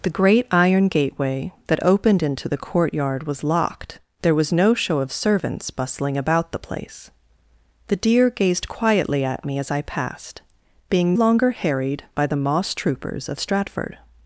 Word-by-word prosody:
The 185 - 0
great 195 +8 +4
iron 185 +2 +5
gateway 140 -1 -2
that 160 - +1
opened 195 0 +4
into 140 -3 -3
the 145 - -2
courtyard 145 -3 -2
was 145 -1 -5
locked, 165 +3 -2 0.2
there 170 -2 +4
was 155 -1 +1
no 185 +6 +5
show 170 -10 0
of 135 0 -4
servants 205 +3 -1
bustling 135 +2 -4
about 165 +4 0
the - - -6
place; - - -11 0.8
the 205 - +1
deer 235 +5 +4
gazed 190 -6 0
quietly 190 - +1
at 130 -1 -4
me 140 -1 -3
as 140 - -5
I 145 0 -2
passed, - - -7 0.5
being 180 -2 +2
longer 230 +4 +4
harried 140 - -2
by 145 0 +1
the 150 - -2
moss 145 +6 0
troopers 140 -3 -4
of 145 -2 -7
Stratford. 200 -1 -3
165 Hz, 165 wpm, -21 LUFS, 140-195 Hz, 0.8 s, iron